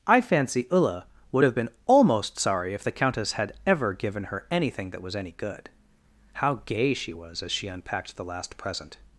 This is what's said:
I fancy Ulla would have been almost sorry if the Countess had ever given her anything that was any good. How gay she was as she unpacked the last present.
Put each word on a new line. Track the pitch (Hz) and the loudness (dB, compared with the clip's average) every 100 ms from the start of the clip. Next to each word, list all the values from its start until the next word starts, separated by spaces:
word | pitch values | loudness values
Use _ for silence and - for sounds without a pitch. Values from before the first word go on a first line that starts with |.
| - | 6
I | 247 | 4
fancy | 240 165 131 123 123 | 6 2 2 -2 2
Ulla | 180 135 87 - _ _ | 2 2 -2 -14 _ _
would | 127 | 4
have | 143 120 | 4 4
been | 117 _ - | -4 _ 6
almost | 269 214 110 - - | 8 8 4 0 -2
sorry | - 95 90 101 | 0 0 -2 -4
if | |
the | - | -4
Countess | - 135 117 107 | 0 0 0 -4
had | - 101 - - | -2 -4 -2 0
ever | 180 113 | 2 2
given | 92 107 101 98 | -2 -4 -4 -6
her | 98 - | -8 -4
anything | 175 143 - 92 | -2 -2 -4 -10
that | 92 | -10
was | 92 98 | -8 -8
any | 92 | -8
good. | - 104 95 - _ _ _ _ _ _ | -8 -8 -8 -16 _ _ _ _ _ _
How | - 139 127 - | -2 -2 -2 -4
gay | 110 139 | 0 0
she | 123 - | 0 -6
was | 82 82 85 | -12 -12 -10
as | 90 | -6
she | - 98 | -6 -6
unpacked | 92 - 98 - - | -10 -8 -8 -8 -12
the | |
last | 90 90 - - | -10 -8 -10 -10
present. | 98 92 76 - - | -8 -8 -12 -20 -20